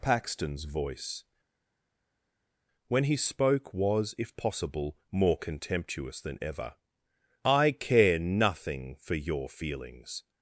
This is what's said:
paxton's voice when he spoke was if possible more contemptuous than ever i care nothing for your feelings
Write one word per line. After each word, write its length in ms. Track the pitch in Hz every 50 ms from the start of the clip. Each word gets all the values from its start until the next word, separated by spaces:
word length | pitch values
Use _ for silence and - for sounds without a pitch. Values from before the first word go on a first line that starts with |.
paxton's 600 | - 139 123 117 - - - - 87 76 71 71 76
voice 600 | 73 71 78 71 69 64 - - - - - - _ _ _ _ _ _ _ _ _ _ _ _ _ _ _ _ _ _ _ _ _ _ _ _ _ _ _ _ _ _ _ _
when 160 | _ 120 131 139
he 140 | 143 151
spoke 560 | 135 - - - - 139 135 139 139 - - -
was 400 | 95 98 101 104 107 110 104 -
if 180 | - 113 - _
possible 600 | - - 110 - - 90 76 - 76 73 73 - _ _ _
more 260 | - 95 95 87 80
contemptuous 840 | - - - 78 73 - - 95 87 85 - - 82 67 64 - -
than 160 | - 76 67 -
ever 340 | - 76 71 - 58 57 - _ _ _ _ _ _ _ _ _ _ _ _ _ _
i 280 | 131 135 143 147 156
care 460 | 135 _ - - 131 117 104 95 85
nothing 800 | 80 85 87 95 104 113 101 87 - - 82 73 65 65 65 65
for 180 | _ _ - 90
your 340 | 78 71 80 78 71 67 64
feelings 760 | - - 82 73 71 65 64 62 62 62 58 - - - _ _ _ _